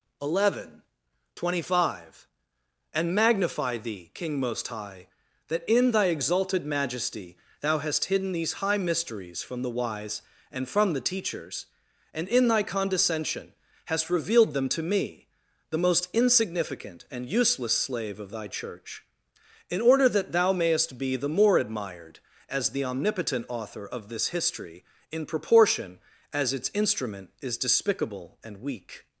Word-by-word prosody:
Eleven, 195 +8 -1 0.5
twenty 175 0 +1
five, 85 - -8 0.7
and 170 +3 0
magnify 195 - +2
Thee, 105 -7 -9
King 155 -5 -4
Most 125 -4 -2
High, 100 -5 -10 0.4
that 165 +1 -3
in 245 +3 +5
thy 210 -4 +4
exalted 180 +3 +1
Majesty 125 - -3 0.2
Thou 155 +2 +2
hast 150 -1 0
hidden 195 0 0
these 165 -3 -1
high 200 +1 0
mysteries 135 - -3
from 125 -1 -7
the 125 - -2
wise 105 -3 -4 0.3
and 130 0 -5
from 205 +3 +2
the 135 - -2
teachers, 185 +9 -4 0.4
and 160 +3 -5
in 245 +3 +4
thy 220 -2 +4
condescension 190 -6 0 0.3
hast 160 0 -1
revealed 210 +4 +4
them 135 -1 0
to 165 - 0
me, 195 +5 -2 0.4
the 160 - -1
most 180 +1 +3
insignificant 215 - +2
and 125 -1 -7
useless 240 +3 +3
slave 110 -6 -3
of 100 -2 -10
thy 110 -2 -7
Church, 95 - -9 0.7
in 180 +4 -2
order 255 +2 +7
that 205 -4 -1
Thou 180 +2 +3
mayest 165 -7 +2
be 130 +1 -2
the 140 +3 -3
more 200 +5 +5
admired 95 -6 -5 0.3
as 135 -2 0
the 140 0 -2
omnipotent 135 - -1
Author 110 -4 -7
of 110 -3 -9
this 115 -2 0
history 165 - -2 0.3
in 160 0 -5
proportion 155 - +4 0.3
as 140 -3 +1
its 135 -1 -3
instrument 120 - 0
is 125 -3 -3
despicable 115 - 0
and 105 -3 -13
weak. 130 -7 -9
155 Hz, 145 wpm, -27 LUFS, 120-190 Hz, 0.7 s, order